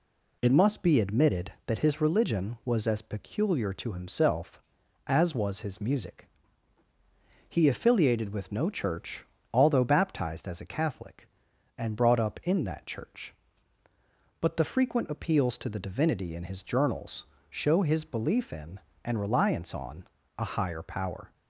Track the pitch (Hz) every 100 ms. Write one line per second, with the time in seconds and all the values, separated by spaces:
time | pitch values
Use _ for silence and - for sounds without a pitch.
0 | _ _ _ _ 123 139 208 - 175 139
1 | 98 110 151 90 90 - - 110 151 143
2 | 156 190 208 101 98 120 - 113 110 107
3 | - 104 - - 208 156 104 92 120 92
4 | 90 - 156 80 - - _ _ _ _
5 | - 139 175 131 101 95 104 - 107 135
6 | 92 - - _ _ _ _ _ _ _
7 | _ _ _ _ _ 165 151 120 233 240
8 | 143 117 104 101 - 107 165 - 98 85
9 | - - - _ _ 117 151 139 123 151
10 | 196 - 82 82 95 85 85 - 156 -
11 | - - _ _ _ _ _ - 117 104
12 | 120 120 107 - - 190 98 80 - -
13 | - - - _ _ _ _ _ _ _
14 | _ _ _ _ 165 - 156 - 254 240
15 | 220 151 - 156 123 - 120 104 92 98
16 | 160 98 90 82 90 95 - 123 143 73
17 | - - - _ _ - 147 170 156 160
18 | 151 113 120 240 - 80 76 95 _ _
19 | - 113 101 123 208 117 85 71 64 78
20 | - _ _ - 110 - 92 80 - -
21 | 95 - - _